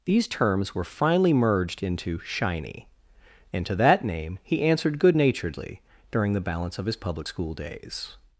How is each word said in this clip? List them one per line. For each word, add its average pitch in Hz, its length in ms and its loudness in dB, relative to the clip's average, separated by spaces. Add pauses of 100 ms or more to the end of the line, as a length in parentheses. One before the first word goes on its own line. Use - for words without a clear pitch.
These 220 220 2
terms 98 460 0
were 90 100 -4
finally 170 500 2
merged 104 500 2
into 87 360 -4
"Shiny," - 680 -6 (640)
and 87 120 -2
to 101 100 -4
that 139 280 6
name 82 400 -6
he - 200 -2
answered 156 360 0
good 175 180 6
naturedly 123 680 0 (300)
during 104 220 2
the 101 80 0
balance 87 380 -4
of 95 80 -4
his 110 100 -2
public 80 320 -6
school 80 280 -6
days. - 640 -12 (220)